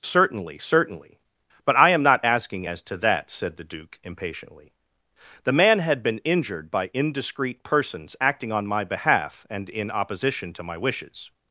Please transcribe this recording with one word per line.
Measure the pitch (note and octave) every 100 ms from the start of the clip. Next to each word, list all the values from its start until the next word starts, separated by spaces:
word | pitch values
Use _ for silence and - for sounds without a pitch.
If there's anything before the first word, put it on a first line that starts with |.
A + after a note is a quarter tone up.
"Certainly, | - F3+ F#3 G#2+ E2 C#2+
certainly; | - D#3+ - E2+ D2 _ _ _ _ _
but | -
I | B2+ E3
am | E3+
not | C#3+ B2+
asking | A#2 A#2 - F#2+
as | F2 F2
to | - F#2
that," | A2 F2+ -
said | - F#2 D#2
the |
Duke | D2+ D#2+ D#2 -
impatiently. | G#2+ - F2 - - D2+ D2 _ _ _ _ _ - -
"The | -
man | C#3 G3+ G#3+
had | E3 C3+
been | A2+ A2
injured | D#3 F3 C#3 E2+ D#2
by | G2+ F#2
indiscreet | B2+ D3+ C#3 - - B2+ B2
persons | - D3 C#3 E2+ D#2 -
acting | C3+ C#3+ A#2
on | G#2+ G2+
my | G#2
behalf | F#2 G2 D#3 A#2 D2 - _
and | G2+ F#2+
in | A2 G#2
opposition | G#2 G2 G2 C3+ - F2+
to | E2+
my | F2 E2
wishes." | B2+ - - - - _ _